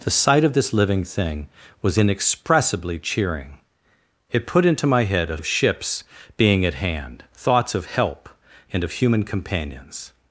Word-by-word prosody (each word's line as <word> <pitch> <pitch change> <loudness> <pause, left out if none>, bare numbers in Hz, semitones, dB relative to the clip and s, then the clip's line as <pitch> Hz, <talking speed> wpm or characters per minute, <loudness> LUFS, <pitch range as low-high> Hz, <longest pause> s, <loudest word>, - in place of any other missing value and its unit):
The - - +1
sight 145 +2 +5
of 160 -3 +3
this 135 -4 +1
living 100 -3 +2
thing 80 -5 -5 0.4
was - - 0
inexpressibly 100 -4 +2
cheering; 80 -5 -4 0.7
it 120 -1 -1
put 180 0 +3
into 160 -4 +3
my 125 -3 +4
head 95 -6 0
a 80 - -5
of 80 - -11
ships - - 0 0.3
being 100 -4 +4
at 85 - -3
hand, 75 -10 -6
thoughts - - +1
of - - -3
help - - -3 0.4
and 90 - -2
of 85 - -5
human 115 -4 +2
companions. 90 -9 -7
95 Hz, 155 wpm, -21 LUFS, 80-115 Hz, 0.7 s, sight